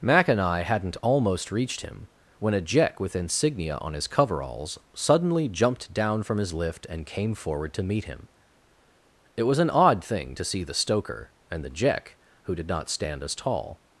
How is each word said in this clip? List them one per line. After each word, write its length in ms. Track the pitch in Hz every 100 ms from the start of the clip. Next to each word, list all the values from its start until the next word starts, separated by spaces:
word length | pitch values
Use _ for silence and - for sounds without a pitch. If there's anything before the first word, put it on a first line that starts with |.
Mac 240 | 110 175 175
and 140 | 110
I 220 | 92 87
hadn't 340 | 87 110 92 -
almost 480 | 113 139 107 92 -
reached 300 | 104 127 -
him 280 | - 101 - _ _ _
when 160 | 107
a 60 | 101
Jek 380 | 80 147 160 -
with 160 | 95
insignia 640 | 92 85 - 151 120 80 71
on 120 | 76
his 140 | 76 -
coveralls 720 | - 135 78 67 58 76 - _
suddenly 520 | - - 160 175 170 147
jumped 460 | 90 120 127 -
down 300 | - 107 107
from 160 | 104 104
his 140 | 95
lift 340 | 80 82 - -
and 160 | 82
came 300 | 78 - 107
forward 360 | 107 - 73 78
to 80 | -
meet 220 | 92 107
him. 220 | 87 62 - _ _ _ _ _ _ _ _ _ _ -
It 60 |
was 160 | 117 139
an 100 | 170
odd 340 | 147 180 104
thing 300 | - 101 65
to 80 | 67
see 200 | 87 98
the 100 | 85
stoker, 600 | - - 107 - 55 - _ _
and 120 | 82
the 60 | 69
Jek, 480 | 69 131 - - - _ _
who 120 | -
did 120 | 85 82
not 220 | 82 -
stand 320 | - 78 73
as 140 | 71
tall. 460 | - 135 95 - - _ _